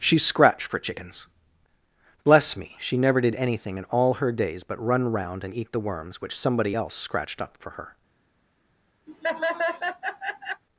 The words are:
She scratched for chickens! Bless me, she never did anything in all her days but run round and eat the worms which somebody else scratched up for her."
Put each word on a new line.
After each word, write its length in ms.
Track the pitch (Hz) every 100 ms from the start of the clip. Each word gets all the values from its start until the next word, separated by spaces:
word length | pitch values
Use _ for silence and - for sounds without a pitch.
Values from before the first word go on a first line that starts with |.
She 160 | - 165
scratched 500 | - - 135 - -
for 120 | -
chickens! 480 | - 107 90 - - _ _ _ _ _ _ _ _ _
Bless 340 | 147 151 - 98
me, 180 | 85 -
she 180 | - 127
never 240 | 131 127
did 140 | 120
anything 420 | 127 127 113 104 95
in 80 |
all 300 | - 120 127
her 160 | 120 131
days 320 | 117 95 90
but 200 | - 95
run 280 | 113 127 123
round 320 | 110 90 92
and 100 | 95
eat 200 | 113 110
the 60 | 117
worms 400 | 104 85 82 -
which 160 | - -
somebody 380 | 135 120 104
else 200 | 110 87
scratched 460 | - - 87 73 -
up 160 | - _
for 140 | -
her." 260 | - 78 - _ _ _ _ _ _ _ _ _ _ - 302 330 320 330 339 339 330 349 359 - - - - 554 392 _